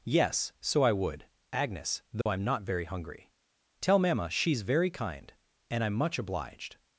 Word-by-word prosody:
"Yes, - - +2
so 145 - +3
I 120 -3 +6
would, 95 -2 -3 0.3
Agnes, - - -1
though 110 -1 -1
I'm 95 +1 -1
not 100 - 0
very 90 -3 -2
hungry. 90 -2 -10 0.5
Tell 195 +2 +6
mamma 180 -3 +2
she's 145 -10 +2
very 165 - +3
kind, 100 - -7 0.4
and 115 -1 0
I'm 105 - 0
much 150 +7 0
obliged." 95 -6 -6
115 Hz, 165 wpm, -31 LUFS, 95-155 Hz, 0.5 s, I